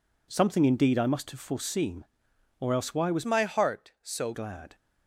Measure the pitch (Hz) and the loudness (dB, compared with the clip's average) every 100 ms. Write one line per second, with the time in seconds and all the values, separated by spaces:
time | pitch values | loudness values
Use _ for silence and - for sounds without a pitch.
0 | _ _ _ - 202 185 139 123 139 127 | _ _ _ 2 2 6 4 6 4 4
1 | 120 139 - 135 - 131 - 196 123 85 | 0 -2 -6 -14 -8 -6 -4 -2 -4 -6
2 | - _ _ _ _ _ 127 127 - 151 | -16 _ _ _ _ _ 0 0 0 -2
3 | 175 165 196 226 208 - 175 104 - _ | 0 0 0 0 2 2 0 -2 -14 _
4 | - - 120 117 107 90 80 - _ _ | -12 -6 -4 -4 -8 -10 -14 -20 _ _